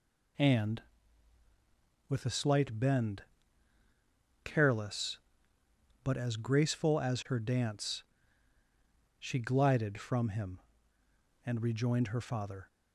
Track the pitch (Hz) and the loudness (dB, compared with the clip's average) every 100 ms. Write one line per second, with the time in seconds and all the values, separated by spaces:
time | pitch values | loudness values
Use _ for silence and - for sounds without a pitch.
0 | _ _ _ - 143 120 107 113 - _ | _ _ _ 2 4 4 2 -4 -8 _
1 | _ _ _ _ _ _ _ _ _ _ | _ _ _ _ _ _ _ _ _ _
2 | _ 135 120 - 147 143 135 110 131 135 | _ -4 -4 -2 2 2 2 0 2 2
3 | 110 98 - _ _ _ _ _ _ _ | 0 -4 -14 _ _ _ _ _ _ _
4 | _ _ _ _ - - 143 110 104 - | _ _ _ _ -4 4 4 4 -4 -8
5 | - - _ _ _ _ _ _ _ _ | -8 -8 _ _ _ _ _ _ _ _
6 | - 135 123 110 113 139 156 - 160 151 | -4 -2 -2 -4 2 4 4 0 0 0
7 | 131 127 - 127 110 127 117 101 - - | 0 -4 -2 -4 0 0 -2 -4 -8 -8
8 | - _ _ _ _ _ _ _ _ _ | -12 _ _ _ _ _ _ _ _ _
9 | _ _ - 135 117 131 139 131 107 101 | _ _ -6 -6 0 2 4 4 0 -6
10 | - 123 117 104 98 92 _ _ _ _ | -4 -2 0 -2 -6 -8 _ _ _ _
11 | _ _ _ _ - 117 117 113 123 120 | _ _ _ _ -6 -2 -2 0 0 2
12 | 120 120 - 117 101 98 95 _ _ | 0 -2 -4 -6 -6 -12 -16 _ _